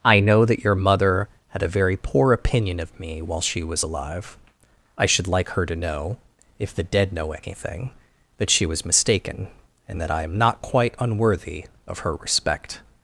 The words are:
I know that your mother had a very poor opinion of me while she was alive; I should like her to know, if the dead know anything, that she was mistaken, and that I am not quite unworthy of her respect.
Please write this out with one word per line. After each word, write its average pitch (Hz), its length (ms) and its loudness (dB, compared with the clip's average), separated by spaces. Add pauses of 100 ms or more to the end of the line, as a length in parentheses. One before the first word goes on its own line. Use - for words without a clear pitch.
I 107 160 6
know 107 260 6
that 117 180 0
your 104 120 4
mother 98 540 2 (200)
had - 140 -6
a 87 40 0
very 95 300 2
poor 135 360 2
opinion 101 460 0
of 82 200 -10
me 80 220 -8
while 82 200 -4
she 85 220 -4
was 80 200 -2
alive; 80 560 -6 (600)
I - 80 2
should 92 220 0
like 90 220 0
her 92 160 -2
to 82 100 -4
know, 82 420 -4 (400)
if - 160 -6
the - 100 -4
dead 98 280 0
know 78 200 -4
anything, - 600 -10 (460)
that 110 120 -2
she - 160 0
was 80 200 -4
mistaken, - 600 0 (400)
and 92 120 -8
that 80 120 -4
I 80 120 -2
am 85 140 -4
not 117 240 2
quite 120 380 0
unworthy 107 640 0 (220)
of - 120 -8
her 78 160 -4
respect. - 640 -4 (240)